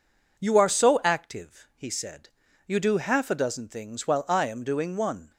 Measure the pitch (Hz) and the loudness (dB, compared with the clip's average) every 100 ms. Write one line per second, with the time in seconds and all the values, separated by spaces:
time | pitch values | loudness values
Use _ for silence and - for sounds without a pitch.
0 | _ _ _ _ 196 208 196 - 240 294 | _ _ _ _ 4 6 6 6 4 6
1 | 175 165 _ 104 82 - - _ 127 - | 2 -2 _ -14 -14 -20 -20 _ -10 -8
2 | 104 78 _ _ _ _ - 196 208 202 | -10 -14 _ _ _ _ -4 0 0 0
3 | 180 269 262 160 123 123 110 117 107 117 | 0 -2 0 -2 -2 -4 -12 -14 -12 -8
4 | - 143 143 185 135 113 123 139 170 185 | 0 0 0 -2 -2 -6 -4 -4 -4 -4
5 | 214 104 80 | -4 -6 -12